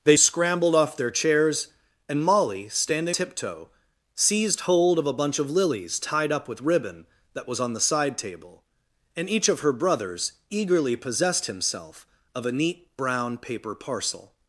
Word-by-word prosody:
They 150 0 +8
scrambled 170 +2 +5
off 155 -1 +3
their 120 - -1
chairs, 155 +1 +2 0.4
and 145 +1 -2
Molly, 105 - +2
standing 160 +10 0
tiptoe, 180 +1 -4 0.4
seized 210 -2 +3
hold 175 -1 +4
of 155 - -2
a 140 - 0
bunch 145 0 -1
of 145 -1 -2
lilies 160 - 0
tied 150 0 -1
up 145 0 -3
with 120 - -10
ribbon 140 - -1 0.3
that - - -10
was 125 0 -4
on 120 -2 -2
the 110 - -8
side 150 -3 +2
table, 90 -1 -10 0.5
and 170 +3 -5
each 215 -1 +3
of 180 -9 +1
her 145 -1 +3
brothers 120 - -2 0.2
eagerly 180 - +1
possessed 180 +9 0
himself 95 -6 -4 0.3
of 125 -1 -7
a 125 - -1
neat 170 +5 -3
brown 125 -2 -3
paper - - -9
parcel. - - -6
150 Hz, 165 wpm, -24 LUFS, 125-175 Hz, 0.5 s, They